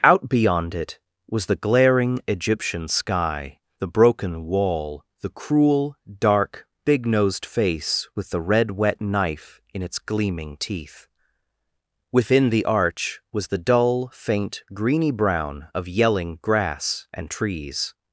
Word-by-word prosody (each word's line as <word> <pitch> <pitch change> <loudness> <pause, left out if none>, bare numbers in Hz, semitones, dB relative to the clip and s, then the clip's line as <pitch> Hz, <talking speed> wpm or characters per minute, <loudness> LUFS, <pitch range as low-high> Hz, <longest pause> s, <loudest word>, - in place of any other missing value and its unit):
Out 180 +2 +8
beyond 90 -9 +2
it - - -6 0.3
was 110 -3 -2
the - - +1
glaring 125 +2 +4
Egyptian 90 -4 -2
sky, 75 -4 -2 0.2
the 95 - -3
broken 95 -5 +3
wall, 80 -5 -2 0.2
the - - -5
cruel, 145 -1 +2 0.2
dark, 105 -2 +2 0.2
big 145 -5 +3
nosed 105 -4 +1
face 90 -9 -1
with - - -7
the 85 - -2
red, 105 +5 +2
wet 105 +2 0
knife 100 -7 -3
in 95 - -6
its 90 -1 -5
gleaming 90 -9 -4
teeth. 90 -8 -7 1.0
Within 125 +1 +5
the 110 -1 +2
arch - - 0
was 105 -4 -4
the 100 - -2
dull, 120 +5 +3
faint, 100 -3 -3
greeny 140 +10 +1
brown 80 - -1
of 90 0 -5
Yelling 95 -5 +1
grass 100 -10 -1
and - - -10
trees. 75 -10 -4
100 Hz, 130 wpm, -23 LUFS, 85-115 Hz, 1.0 s, Out